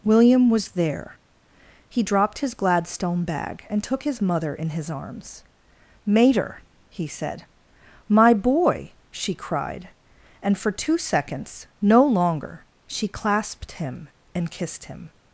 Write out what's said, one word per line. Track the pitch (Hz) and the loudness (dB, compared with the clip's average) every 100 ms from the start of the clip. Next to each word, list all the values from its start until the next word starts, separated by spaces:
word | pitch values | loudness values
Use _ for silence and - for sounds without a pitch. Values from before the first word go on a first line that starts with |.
William | 208 220 240 254 247 | 4 6 8 6 6
was | 226 - | 2 -2
there. | 180 165 - - - _ _ _ _ _ _ _ | -2 -2 -2 -10 -20 _ _ _ _ _ _ _
He | 247 | -4
dropped | 196 196 208 - | 0 2 0 -2
his | 269 | -6
Gladstone | - 190 175 170 - 175 175 | -2 2 2 0 -4 -2 -2
bag | 175 156 - - - | -2 -4 -6 -10 -6
and | 208 | -6
took | - 262 | -2 -4
his | 302 247 | -4 -2
mother | 190 170 156 | 0 0 -2
in | - 160 | -4 -6
his | 160 156 | -6 -8
arms. | 143 - 127 - - _ _ _ _ _ _ | -8 -10 -14 -16 -18 _ _ _ _ _ _
"Mater!" | - 208 254 226 - - _ _ _ | 2 6 6 4 -2 -10 _ _ _
he | - 156 | -10 -8
said. | - 147 123 - _ _ _ - - - | -6 -8 -10 -16 _ _ _ -20 -20 2
"My | 214 233 | 6 6
boy!" | 226 240 285 349 82 - _ _ | 6 2 2 2 0 -10 _ _
she | - - | -10 -8
cried. | 180 - 151 135 - 180 _ _ _ _ _ | -8 -6 -6 -6 -10 -14 _ _ _ _ _
And | 202 202 | -2 0
for | 220 | -2
two | - - 330 | -4 -2 -2
seconds, | - 151 - 135 - - - _ | 0 -2 -2 -10 -10 -14 -16 _
no | 202 226 | 6 6
longer, | 285 202 175 156 - 165 _ _ _ | 6 2 0 -2 -8 -16 _ _ _
she | - 208 | -8 -8
clasped | - 214 208 - - - | -4 -2 -2 -2 -12 -16
him | - 151 120 147 _ _ | -10 -8 -8 -16 _ _
and | 180 170 | -6 -6
kissed | - 170 - - | -6 -8 -8 -14
him. | - 170 _ _ | -16 -18 _ _